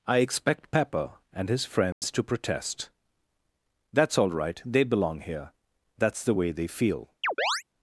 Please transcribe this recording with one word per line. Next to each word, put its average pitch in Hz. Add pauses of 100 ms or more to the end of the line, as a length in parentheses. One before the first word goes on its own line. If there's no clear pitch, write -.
I 123
expect -
Pepper 85 (200)
and 95
his 123
friends -
to 113
protest. - (1040)
That's 147
all 98
right, 82
they 127
belong 95
here. 76 (480)
That's 110
the 120
way 90
they 82
feel. 85 (720)